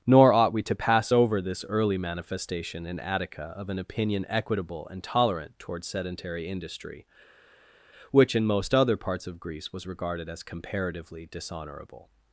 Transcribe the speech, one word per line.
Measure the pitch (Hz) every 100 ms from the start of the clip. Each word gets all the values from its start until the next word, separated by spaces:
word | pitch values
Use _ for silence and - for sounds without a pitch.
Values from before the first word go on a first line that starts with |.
| -
Nor | 131 131
ought | 110 110
we | 110
to | -
pass | 104 - 113 -
over | 120 120 104
this | 92 92 -
early | 110 110 95
manifestation | 90 85 - 92 - 87 85 85 85
in | 87
Attica | 90 95 87 - 80 92
of | 98
an | 95
opinion | 92 - 107 101 92
equitable | 110 - 104 87 82 -
and | 95
tolerant | - 120 120 85 73 _
toward | - 87
sedentary | - 98 90 90 90 85 82
industry, | 95 87 - 78 71 _ _ - _ _ _ _ _ _ - -
which | 139 127
in | 113
most | 110 101 -
other | 131 127 104
parts | - 92 -
of | 87
Greece | 87 78 -
was | 92 90
regarded | 90 87 85 82
as | 82
comparatively | - 87 - 101 92 85 82 82 82
dishonorable. | 85 - 85 76 71 - 60 - _ _